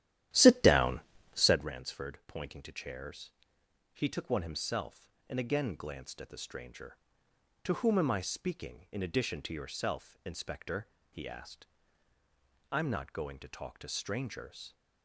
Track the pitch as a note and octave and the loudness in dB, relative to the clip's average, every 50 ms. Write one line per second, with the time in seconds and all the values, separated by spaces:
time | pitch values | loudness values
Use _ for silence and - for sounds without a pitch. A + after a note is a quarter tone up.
0 | _ _ _ _ _ _ - - - B3+ A#3+ - - F#2 C#2+ C2+ B1+ B1+ B1+ - | _ _ _ _ _ _ 2 12 12 12 12 12 8 8 8 8 4 2 0 -4
1 | - _ _ - - - - - - - E2 D2+ C#2+ D2 C2 B1+ C2 - - - | -8 _ _ -20 -20 -14 0 2 6 6 6 4 2 -6 -8 -8 -10 -12 -10 -8
2 | C#2 C#2 - - _ - - E2 D2+ C#2 - D2 C#2 - C#2+ - - C#2+ C2 C2 | -10 -10 -10 -14 _ -12 -8 -8 -8 -8 -10 -14 -14 -14 -14 -12 -10 -10 -10 -8
3 | C#2 D2+ D2+ - - - _ _ _ _ _ _ _ _ _ _ _ _ _ - | -10 -12 -12 -14 -18 -20 _ _ _ _ _ _ _ _ _ _ _ _ _ -4
4 | D3 C#3+ - F3 - - B2 G#2 F2 E2 D#2 - - - A#2+ A2 - - - - | -4 -4 -4 -6 -2 0 0 0 0 -4 -6 -6 -4 -2 -4 -4 -4 -6 -14 -20
5 | - _ _ _ _ - B2+ B2+ B2 A#2 D3 D3 C#3+ A2+ E2 C#2+ - D2+ C#2+ C2+ | -20 _ _ _ _ -8 -6 -6 -2 -2 -2 -2 0 -2 -6 -6 -8 -8 -8 -8
6 | C2 - - - C2+ - B1+ B1 - - - C2+ B1 B1 A#1+ - C2 A#1+ - _ | -12 -14 -12 -12 -12 -12 -10 -12 -12 -10 -10 -12 -12 -14 -14 -14 -16 -16 -16 _
7 | _ _ _ _ _ _ _ _ _ _ _ _ _ - F3+ - - A#3 G#3+ F#3+ | _ _ _ _ _ _ _ _ _ _ _ _ _ -2 -2 2 2 4 4 4
8 | E3 C3 G#2+ F#2+ F2+ - - - _ F3 E3+ - - B1+ B1 - - _ - G2+ | 4 4 2 0 -2 -6 -8 -4 _ -6 -6 -4 -10 -12 -12 -16 -18 _ -6 -4
9 | F#2 E2+ - - - - F2 D2+ - - E2 D2+ C#2 - - - - G#2+ D#2 - | -4 0 0 0 0 0 -6 -8 -6 -8 -8 -8 -8 -8 -8 -4 -2 -2 -2 -4
10 | - - - _ _ - E2+ - - - D2+ - - - E2+ G2+ A2+ _ _ _ | -8 -18 -20 _ _ -10 -10 -8 -8 -8 -8 -8 -6 -6 -6 -6 -6 _ _ _
11 | _ _ _ E2 C#2 B1 A#1+ A#1+ - - - _ - _ _ _ _ _ _ _ | _ _ _ -10 -10 -10 -10 -12 -14 -16 -20 _ -20 _ _ _ _ _ _ _
12 | _ _ _ _ _ _ _ _ _ _ _ _ _ _ C3+ D3 E3 D3 A2 D2 | _ _ _ _ _ _ _ _ _ _ _ _ _ _ -4 -4 -2 -2 -2 -4
13 | C#2 - - E2 D2+ C#2 C#2 C#2+ - - - - C#2+ B1+ - - - C#2+ - - | -6 -8 -6 -6 -6 -6 -8 -12 -14 -16 -12 -10 -12 -12 -10 -14 -12 -8 -8 -8
14 | - - G2+ A#2+ C3+ A#2 - - A#1+ C2 - - - - _ _ _ _ _ _ | -6 -4 -4 -4 -4 -6 -8 -12 -14 -14 -16 -18 -18 -18 _ _ _ _ _ _